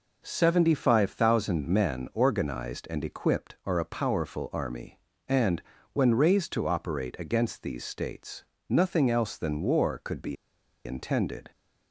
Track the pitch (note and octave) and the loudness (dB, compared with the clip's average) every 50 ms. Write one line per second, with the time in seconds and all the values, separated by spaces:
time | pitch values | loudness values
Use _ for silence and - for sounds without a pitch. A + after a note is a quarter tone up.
0 | _ _ _ _ _ - - - E3+ E3 E3 F3 E3+ E3 D#3+ - - C#3+ A#2+ A2 | _ _ _ _ _ -12 -2 2 2 4 4 4 4 4 2 2 4 4 4 4
1 | G#2 F#2+ - - A#2 A2+ A#2 A2+ G2+ - F2+ D#2+ C#2 C#2+ F#2 G#2+ G2+ D#2 C2 B1+ | 4 2 0 2 2 4 4 2 2 0 0 0 2 2 2 2 4 2 0 -4
2 | B1+ - _ G#2+ B2 C3+ A2 G2 E2+ C#2+ C2+ B1 A#1+ B1 B1+ - - - E2 D2+ | -8 -8 _ 0 0 2 2 0 -2 -2 -2 -4 -6 -6 -8 -8 -8 -6 -4 -4
3 | D#2 D2+ _ - - E3 A#2 - _ - - _ _ G2+ F#2 F2 E2 _ - - | -4 -4 _ -2 0 0 0 0 _ -10 -20 _ _ -2 0 0 0 _ -4 -4
4 | C#3+ C3 A2+ F2+ D#2 - - D#2 C#2+ - - E2 C#2+ B1 B1 A#1+ A1+ G1+ - _ | -2 0 0 0 -2 -4 -4 -8 -8 -4 -4 -4 -4 -4 -6 -8 -10 -14 -18 _
5 | _ _ _ _ _ - C3+ C3+ A#2+ G2 F2 D#2+ - - - - _ _ _ C#3 | _ _ _ _ _ 0 0 2 4 2 2 0 -4 -14 -20 -20 _ _ _ 2
6 | C3 B2 A2+ A2+ D3 E3+ G3 G3+ E3+ - - B2 D#2+ D2+ F2 E2 - F2 D#2 C#2+ | 4 4 4 4 4 4 4 2 0 -2 -4 -2 0 0 -2 -2 -2 -4 -4 -2
7 | C2 B1+ - - E2+ D2+ A2+ A2+ A#2+ A2 - - - - B1 A#1 - - - - | -4 -6 -6 -8 -4 -2 0 0 0 0 -4 -8 -8 -8 -8 -6 -10 -12 -6 -6
8 | E2 C2 G#1 - - - - - _ _ _ _ _ _ A2+ D3+ F#3 F3+ - E3+ | -6 -6 -6 -10 -16 -16 -16 -16 _ _ _ _ _ _ 0 0 0 2 2 2
9 | C#3 B2 A#2 A#2+ A2+ - - - F2 D#2 D2 D2 E2+ A2+ D#3 D#3+ G#2+ D#2 C2 B1+ | 2 2 2 0 0 -2 -4 -4 -4 -2 -2 -2 0 0 0 2 0 0 -2 -6
10 | _ - F2+ C#2 - D2 C2+ _ _ _ _ _ _ _ _ _ _ A#1+ C2 C2+ | _ -8 -8 -6 -6 -10 -10 _ _ _ _ _ _ _ _ _ _ -8 -8 -8
11 | - - C#3 B2 G2 C#2 B1 A#1 - - _ _ _ _ _ _ _ _ | -4 -2 0 0 0 -2 -4 -10 -12 -18 _ _ _ _ _ _ _ _